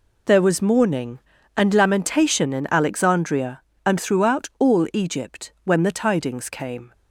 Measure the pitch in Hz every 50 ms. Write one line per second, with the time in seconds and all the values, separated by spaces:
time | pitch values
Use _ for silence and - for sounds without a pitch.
0 | _ _ _ _ _ - 208 196 180 190 175 - 196 202 226 247 247 202 147 127
1 | 123 120 120 - _ _ _ _ _ _ _ - 202 202 202 208 196 190 196 202
2 | 185 - - 302 320 294 - - 170 135 135 135 139 - - 165 151 147 - -
3 | 190 185 180 175 165 - 151 135 127 127 127 - _ _ _ _ _ 196 196 180
4 | - - 208 185 - 220 262 302 - - _ _ 269 269 226 175 165 - - 214
5 | 190 175 - 139 127 - - - - - _ _ _ 190 180 165 170 202 196 -
6 | - 220 202 170 - 139 123 123 - - - - 139 127 123 120 120 123 _ _
7 | _ _